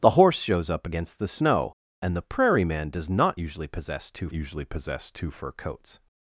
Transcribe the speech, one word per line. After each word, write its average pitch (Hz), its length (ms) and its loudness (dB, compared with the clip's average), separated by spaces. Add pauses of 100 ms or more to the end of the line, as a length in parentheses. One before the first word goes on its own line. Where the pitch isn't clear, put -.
The - 160 8
horse 185 240 8
shows 87 300 0
up 80 160 -4
against 82 320 -6
the 104 80 -2
snow, 107 460 2 (280)
and 180 160 -2
the 170 60 -4
prairie 190 420 2
man 78 240 -2
does 78 180 -6
not 107 300 0
usually 80 320 -8
possess 76 460 -10
two 87 180 -8
usually 76 340 -6
possess - 480 -8
two 80 160 -8
fur 69 220 -10
coats. - 480 -12 (240)